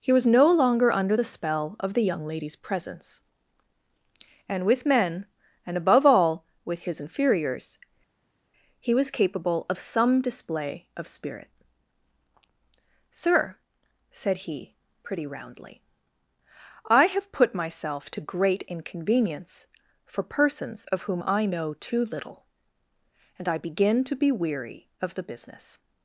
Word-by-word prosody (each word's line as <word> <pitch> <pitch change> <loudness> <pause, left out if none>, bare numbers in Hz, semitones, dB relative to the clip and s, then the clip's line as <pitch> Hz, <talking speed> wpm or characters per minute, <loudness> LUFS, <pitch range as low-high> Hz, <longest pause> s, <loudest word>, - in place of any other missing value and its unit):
He 260 - 0
was 255 -1 +5
no 250 +7 +8
longer 250 -7 +5
under 195 +1 +1
the 230 +1 +2
spell 155 +2 -2
of 195 0 -3
the 240 - +2
young 180 -6 -2
lady's 155 -1 -5
presence; 190 -3 -4 1.3
and 185 -2 -3
with 250 +5 +3
men, 200 - +2 0.4
and 175 - -6
above 245 - +5
all 170 - +6 0.2
with 175 0 -6
his 175 -5 -2
inferiors, 165 - -1 1.0
he 235 -1 0
was 270 +1 +3
capable 185 -8 -1
of 180 - -1
some 250 +6 +4
display 165 - -3
of - - -5
spirit. - - -6 1.6
'Sir,' 345 0 +2 0.5
said 195 -3 0
he, 145 -4 -9 0.3
pretty 165 -7 -6
roundly, 140 - -14 1.1
'I 260 +8 +8
have 395 +1 -5
put 245 -3 +4
myself 160 -5 -3
to - - -8
great 190 +1 +1
inconvenience 175 +1 -2 0.4
for - - -5
persons 285 -7 +1
of 185 - 0
whom 180 -4 -4
I 205 +3 +1
know 165 -6 -3
too 235 +10 -1
little, 230 - -11 0.9
and 180 -1 -4
I 165 - 0
begin 200 +10 +1
to 280 +2 -1
be 280 +1 +2
weary 150 - -5
of - - -5
the - - -6
business. - - -2
195 Hz, 135 wpm, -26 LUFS, 165-245 Hz, 1.6 s, no